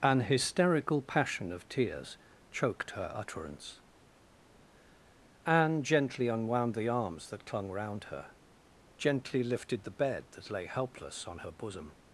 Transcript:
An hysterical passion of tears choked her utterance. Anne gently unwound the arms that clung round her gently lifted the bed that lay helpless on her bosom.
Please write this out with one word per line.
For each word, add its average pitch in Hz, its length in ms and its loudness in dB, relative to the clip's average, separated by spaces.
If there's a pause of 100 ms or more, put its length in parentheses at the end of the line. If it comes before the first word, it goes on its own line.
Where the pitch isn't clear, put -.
An 135 180 6
hysterical 147 800 2
passion - 500 0
of 90 180 -10
tears 80 480 -2 (320)
choked - 420 -2
her 95 220 -6
utterance. - 680 -10 (1600)
Anne 160 380 6
gently 135 440 4
unwound 117 480 2
the 110 140 0
arms 104 400 -2
that - 160 -10
clung 98 260 -4
round 104 340 -6
her - 300 -10 (680)
gently 135 400 2
lifted 120 400 -2
the - 80 -10
bed 113 440 -2
that - 180 -14
lay 95 160 -4
helpless - 600 -6
on 87 120 -10
her 90 120 -10
bosom. 82 440 -10 (200)